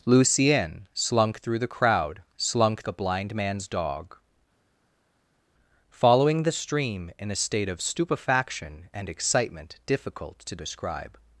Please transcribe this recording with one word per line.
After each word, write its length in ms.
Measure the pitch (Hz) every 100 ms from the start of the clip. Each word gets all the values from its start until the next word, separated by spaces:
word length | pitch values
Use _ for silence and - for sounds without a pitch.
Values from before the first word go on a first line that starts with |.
Lucien 840 | - 127 127 - 139 143 82 80 98
slunk 440 | - - 120 110 110
through 200 | - 113
the 80 | 123
crowd 560 | - 120 98 76 85 - -
slunk 440 | - 120 110 110 -
a 60 |
blind 420 | - 95 92 101
man's 340 | 107 101 98 95
dog, 480 | 95 78 71 87 - _ _ _ _ _ _ _ _ _ _ _ _ _ _ _ _ _
following 540 | - 123 123 147 156
the 80 | 160
stream 580 | - - 147 131 98 85 -
in 120 | 104
a 60 | 98
state 320 | - 110 95
of 100 | 90
stupefaction 1080 | - - 170 151 - 131 131 - 78 76 87
and 160 | 101 92
excitement 640 | 85 - 135 117 - 90 -
difficult 540 | - 135 - - 78 -
to 180 | - 87
describe. 600 | 78 - 90 76 - - _ _